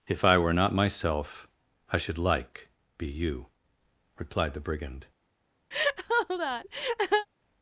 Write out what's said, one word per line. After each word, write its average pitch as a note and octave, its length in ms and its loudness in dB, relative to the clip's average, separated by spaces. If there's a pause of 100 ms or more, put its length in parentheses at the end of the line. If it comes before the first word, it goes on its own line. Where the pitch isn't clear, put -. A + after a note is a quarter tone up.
If F#2 180 0
I F#2 120 10
were E2+ 160 4
not F#2+ 200 4
myself F2+ 720 0 (440)
I - 60 0
should E2+ 200 -4
like E2+ 520 -2 (280)
be D2+ 80 -8
you," C#2+ 400 -4 (720)
replied D#2+ 360 -2
the D2 60 -8
brigand. C#2+ 460 -8 (2500)